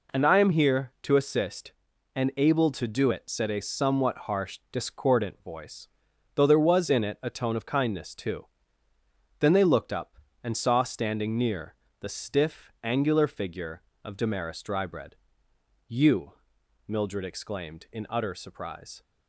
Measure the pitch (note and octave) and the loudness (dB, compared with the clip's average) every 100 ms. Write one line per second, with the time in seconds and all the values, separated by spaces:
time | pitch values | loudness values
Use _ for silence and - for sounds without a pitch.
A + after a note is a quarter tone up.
0 | _ C3+ D3 F#3+ G3+ D#3+ D3 C3 C3+ _ | _ 0 4 6 4 4 4 2 -4 _
1 | - C#3 C3+ B2 F#2+ - - _ _ _ | 2 2 2 -2 -2 -6 -18 _ _ _
2 | _ C3+ C3 - D3 D#3+ D#3+ C3 A#2 A2+ | _ -4 -2 2 2 4 2 0 -4 0
3 | C3+ F#2 - - G#2+ G#2 - - C#3 C3+ | 0 0 -6 -4 -2 -4 -6 -2 0 2
4 | C3 - - G2+ F#2 - _ B2+ - - | 0 -2 -4 -4 -4 -12 _ -8 -8 -2
5 | C#3 B2 G2+ - - E2 D2+ - - _ | 2 2 2 -8 -14 -12 -14 -18 -20 _
6 | _ _ _ - C#3+ D#3 D#3 F3+ D#3 C3 | _ _ _ 2 6 6 6 2 2 0
7 | G#2 - B2 - A#2+ A2+ - C#3+ B2 F#2 | 0 -6 -10 -4 -4 -4 -2 -2 -2 -4
8 | - - A#2 F2 - _ _ _ _ _ | -10 -8 -6 -6 -12 _ _ _ _ _
9 | _ _ _ _ D3+ F#3 F#3 B2 - F#2 | _ _ _ _ 4 6 6 4 0 -6
10 | D#2+ - _ _ A#2+ A2+ B2+ B2 B2+ - | -6 -18 _ _ -8 -2 2 2 0 -4
11 | A2 G#2+ G#2+ A2+ A#2+ F2+ D2+ _ _ _ | -4 -2 -2 0 0 -2 -8 _ _ _
12 | - - - C#3 D#3 - - _ A2+ B2+ | -12 -12 -2 0 0 -4 -20 _ -2 0
13 | C#3+ D#3 D3 - F#2+ E2+ E2 E2 _ _ | 2 2 2 -2 -6 -6 -10 -10 _ _
14 | - G2 A2+ G2 E2 - - G2 F#2 D#2 | -16 -4 -2 -2 -6 -10 -6 -4 -4 -8
15 | D2 _ _ _ _ _ _ _ _ A#2 | -14 _ _ _ _ _ _ _ _ 2
16 | D3+ G#2 D#2+ _ _ _ _ _ - G#2+ | 4 4 -2 _ _ _ _ _ -6 -4
17 | G#2 G2 F#2 - - G2+ E2 D#2+ - A2+ | -4 -4 -8 -12 -10 -10 -10 -14 -14 -12
18 | G#2+ A#2 A2 E2+ F#2+ - E2+ D#2+ - - | -6 -4 -6 -8 -16 -12 -12 -12 -18 -20
19 | _ _ | _ _